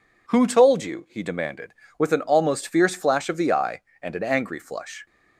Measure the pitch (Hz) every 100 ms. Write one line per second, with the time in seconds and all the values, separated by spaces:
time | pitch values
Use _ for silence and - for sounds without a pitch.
0 | _ _ - 240 240 233 262 233 98 67
1 | - 110 95 87 78 69 - _ _ _
2 | 156 151 - 156 160 139 - 165 180 180
3 | 147 135 - 160 156 76 64 58 _ _
4 | 87 87 110 135 123 73 - - - -
5 | - _ _